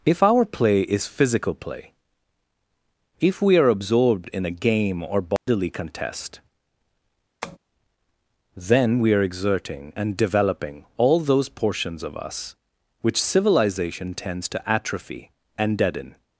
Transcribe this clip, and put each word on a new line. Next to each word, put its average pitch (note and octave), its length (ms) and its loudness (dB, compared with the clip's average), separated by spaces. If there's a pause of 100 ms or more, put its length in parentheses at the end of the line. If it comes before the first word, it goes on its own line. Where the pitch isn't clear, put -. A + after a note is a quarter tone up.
If E3+ 200 2
our A3+ 220 4
play G#2 360 2
is G2 240 -2
physical A#2 480 0
play, - 400 -14 (1300)
if F#3 200 2
we G3 180 6
are C#3+ 120 6
absorbed G#2+ 640 2
in F#2+ 140 -2
a F2 100 -6
game G2+ 460 0
or F#2+ 180 -2
bodily F#2+ 480 -2
contest, - 680 -10 (2250)
then A#2 420 2
we A2 160 4
are G2+ 80 4
exerting F2+ 720 -4
and G#2 220 -4
developing F#2 720 0 (100)
all C#3 240 4
those C#3 300 0
portions F2 520 -4
of D2+ 140 -8
us - 400 -12 (460)
which A2+ 180 0
civilization G2 920 0
tends F2+ 340 -8
to - 220 -8
atrophy F#2+ 600 -6 (280)
and G#2+ 180 0
deaden. C#2+ 380 -2 (240)